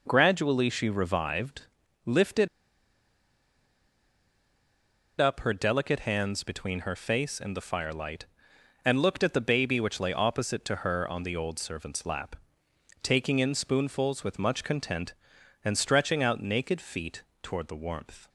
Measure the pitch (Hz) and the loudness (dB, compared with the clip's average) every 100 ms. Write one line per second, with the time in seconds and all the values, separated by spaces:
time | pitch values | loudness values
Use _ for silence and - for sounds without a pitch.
0 | - 127 165 190 143 131 123 - 113 101 | 4 6 6 4 2 2 2 0 0 0
1 | 90 92 76 80 127 - - _ _ _ | 2 2 2 -2 -4 -10 -20 _ _ _
2 | - 135 196 - 196 _ _ _ _ _ | 0 2 2 2 0 _ _ _ _ _
3 | _ _ _ _ _ _ _ _ _ _ | _ _ _ _ _ _ _ _ _ _
4 | _ _ _ _ _ _ _ _ _ _ | _ _ _ _ _ _ _ _ _ _
5 | _ - 139 - 123 101 107 131 - 147 | _ 2 4 4 -2 2 2 2 0 -2
6 | - 104 101 101 - - 95 92 95 90 | 2 0 0 -2 -6 -6 -4 -4 -4 -6
7 | - 113 143 - 101 92 - 90 78 80 | 0 0 0 -6 -6 -6 -4 -4 -4 -6
8 | 76 78 - _ _ - _ _ 127 131 | -8 -10 -16 _ _ -20 _ _ 0 4
9 | 175 - 185 135 113 120 127 127 107 - | 2 2 0 2 2 2 2 0 0 0
10 | 92 85 110 127 123 - - 98 95 87 | -2 2 0 0 -2 -4 -4 -2 0 -2
11 | - 87 90 85 80 80 - 80 76 73 | -2 -4 -4 -4 -4 -6 -8 -8 -8 -8
12 | 87 73 - - _ _ _ _ _ - | -6 -6 -8 -14 _ _ _ _ _ -12
13 | - 131 131 135 131 143 - 135 139 - | 2 2 4 2 2 -2 0 0 0 -2
14 | 135 135 101 - 101 131 - 147 - 87 | -2 -2 -6 0 0 0 -4 -4 -2 -4
15 | 85 - _ - - _ 107 104 - 139 | -6 -10 _ -20 -20 _ -2 -2 4 4
16 | - 156 123 113 101 110 - 175 - - | 4 2 2 0 0 0 0 -6 -4 -8
17 | 92 - _ _ - 90 78 78 85 80 | -8 -12 _ _ -6 -6 -6 -6 -6 -6
18 | - - - | -8 -20 -20